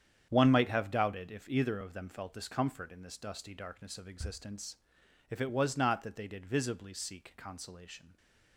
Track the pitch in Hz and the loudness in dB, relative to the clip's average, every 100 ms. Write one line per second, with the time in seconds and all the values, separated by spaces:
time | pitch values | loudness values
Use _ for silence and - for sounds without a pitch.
0 | _ _ _ 117 131 127 120 113 101 117 | _ _ _ 8 10 8 6 0 0 2
1 | 107 101 90 104 - 131 127 101 95 90 | 2 0 -10 -12 0 2 2 0 -6 -8
2 | 92 - 95 107 - - 135 - 82 87 | -10 -8 -10 -8 -6 0 0 0 -12 -12
3 | 90 - 104 95 - 95 95 - 101 - | -14 -10 -8 -8 -12 -10 -12 -12 -12 -12
4 | 92 90 101 - 104 101 - - _ _ | -12 -8 -8 -8 -10 -10 -10 -14 _ _
5 | _ _ _ 113 131 123 139 143 127 117 | _ _ _ -2 0 2 2 4 4 4
6 | 110 107 101 101 90 139 123 101 98 95 | -2 -8 -8 -10 -2 0 0 -4 -8 -10
7 | - 92 - - 98 92 - 90 87 - | -10 -10 -16 -14 -12 -12 -12 -14 -16 -18
8 | 82 87 _ _ _ | -18 -20 _ _ _